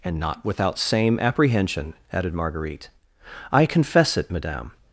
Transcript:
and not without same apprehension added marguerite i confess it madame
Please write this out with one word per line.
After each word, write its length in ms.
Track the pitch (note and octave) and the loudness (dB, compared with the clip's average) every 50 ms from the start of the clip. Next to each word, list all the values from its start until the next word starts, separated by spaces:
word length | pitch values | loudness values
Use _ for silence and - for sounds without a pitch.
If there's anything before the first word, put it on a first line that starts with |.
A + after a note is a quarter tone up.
| - | -4
and 160 | F2+ E2+ D#2 | -4 -4 -2
not 240 | D#2 D#2 - - - | -2 -4 -4 -4 -4
without 360 | G2+ G2 - G2 F#2 - - | -6 -2 0 0 -2 0 -2
same 400 | - - - A2 A2+ A2+ A#2 - | -4 0 0 2 4 2 2 2
apprehension 720 | A#2 A#2+ - - D3+ C3+ A#2 G#2 F#2+ F#2 - D2+ D2 C#2+ - _ _ _ | 0 0 2 2 2 4 4 2 0 0 -2 -6 -6 -8 -12 _ _ _
added 220 | - F#2 F2+ F2+ E2 | -6 -4 -4 -2 -4
marguerite 560 | E2+ E2 D#2+ D2+ D#2+ D#2 D2+ D2 C#2+ - - _ _ _ _ _ _ - - - - - - | -2 -4 -4 -4 -6 -8 -8 -8 -12 -16 -20 _ _ _ _ _ _ -20 -20 -18 -18 -6 2
i 140 | - C3+ D#3 | 4 4 4
confess 540 | - - F3 C#3+ - - E3+ D#3 - - | 6 4 2 2 4 4 4 4 4 0
it 140 | - E2 - | -4 -4 -4
madame 400 | E2+ D#2+ D2+ E2 D2+ B1+ A#1+ B1 - _ _ _ | -6 -6 -4 -6 -8 -8 -10 -12 -16 _ _ _